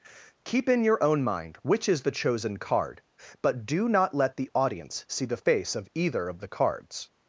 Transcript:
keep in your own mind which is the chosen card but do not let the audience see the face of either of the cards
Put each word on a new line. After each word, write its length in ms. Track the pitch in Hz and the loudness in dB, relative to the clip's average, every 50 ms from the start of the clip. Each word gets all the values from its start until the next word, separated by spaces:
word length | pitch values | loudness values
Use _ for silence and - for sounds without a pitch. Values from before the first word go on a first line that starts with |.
| _ - - - - - _ _ _ | _ -20 -20 -20 -20 -20 _ _ _
keep 220 | - - 254 254 | -2 -2 0 2
in 160 | - 247 240 226 | 2 2 4 4
your 200 | 220 214 - - | 4 4 4 4
own 200 | 151 156 147 131 | 4 4 4 2
mind 340 | 117 95 85 80 80 85 - | 0 0 -2 -6 -10 -14 -8
which 260 | - 131 190 220 - | 0 0 0 2 2
is 140 | 214 180 139 | 0 0 2
the 100 | - 143 | 0 -2
chosen 460 | - - - 135 120 113 104 110 101 | -2 0 0 0 0 0 -2 -4 -4
card 440 | 95 - - 131 107 82 65 58 - _ _ _ _ - - - _ | -6 -4 0 0 0 0 -2 -8 -16 _ _ _ _ -20 -20 -12 _
but 240 | - 147 131 123 107 | -2 0 0 -2 -4
do 220 | 110 147 180 226 | -2 -2 0 0
not 260 | 247 220 190 185 - - | 2 4 2 2 2 2
let 220 | 143 135 131 - | 0 0 0 0
the 120 | - 131 - _ | -6 -8 -2 _
audience 500 | 131 135 131 - 85 78 65 - - - | 0 0 0 -2 -6 -10 -12 -12 -12 -10
see 180 | _ - - 139 | _ -6 -6 -4
the 120 | 113 120 | -4 -4
face 400 | 107 _ 175 151 104 92 - - | 0 _ 2 2 2 0 -2 -6
of 120 | 113 98 - _ | -6 -8 -6 _
either 360 | 160 175 165 120 101 87 90 | -2 -2 -2 -2 -2 -4 -4
of 100 | 87 87 | -8 -10
the 80 | 98 | -12
cards 640 | - - - 139 107 76 - - _ - - - _ _ _ _ | -14 -2 0 0 0 0 -4 -12 _ -14 -14 -14 _ _ _ _